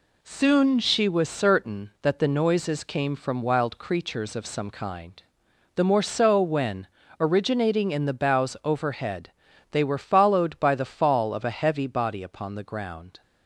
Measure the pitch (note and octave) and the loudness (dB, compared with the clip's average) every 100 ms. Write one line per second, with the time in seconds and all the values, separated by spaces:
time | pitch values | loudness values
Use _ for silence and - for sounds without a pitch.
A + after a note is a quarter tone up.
0 | _ _ - - C#4 C#4+ C4+ B3+ - - | _ _ -20 0 4 4 4 2 0 0
1 | G#3 E3+ D#3+ - G3+ F#3+ A2+ G2+ G2+ _ | 2 2 -2 2 4 4 0 -10 -10 _
2 | D3 C#3 D3 C#3+ E3 F3 - D3+ - D#3 | -2 0 0 2 2 0 -2 -6 -6 -4
3 | C#3+ C#3+ - B2+ A#2+ B2 A#2+ - - F3 | -4 -4 -4 -4 0 0 0 -4 -4 -4
4 | - B2 G#2+ A#2 - - G2+ - G#2 F2 | -4 -8 -6 -8 -8 -8 -8 -8 -10 -8
5 | E2+ - _ _ _ _ _ - F#3 G3+ | -14 -20 _ _ _ _ _ 0 2 2
6 | - - A3+ G3+ F3+ D#3 A#2+ F#2+ F#2+ _ | 0 2 4 4 2 0 -2 -4 -12 _
7 | _ - D#3+ F#3 G3+ B3 A3 G#3+ G3 D3 | _ -2 2 2 2 0 2 0 0 0
8 | C#3+ C3 C#3 C3 C3 - D3+ D3+ D3+ A#2+ | -2 0 2 2 0 -4 -4 -2 -4 -4
9 | A#2+ F#2+ - _ _ - _ D3 C#3+ C#3 | -6 -6 -12 _ _ -20 _ -2 0 -2
10 | - F#3+ G3+ F#3+ E3+ - C#3+ C3+ C3 - | 2 4 6 4 0 0 0 2 -4 0
11 | D3+ C3 A2 G#2 A#2+ - D#3 D3 C3+ B2 | 2 2 0 -2 -4 -2 -2 0 -4 -2
12 | A2+ G#2 F2+ - G2 G2+ G2 G#2+ F#2+ E2 | -4 -4 -12 -10 -8 -8 -8 -8 -8 -10
13 | F2+ - _ _ | -16 -20 _ _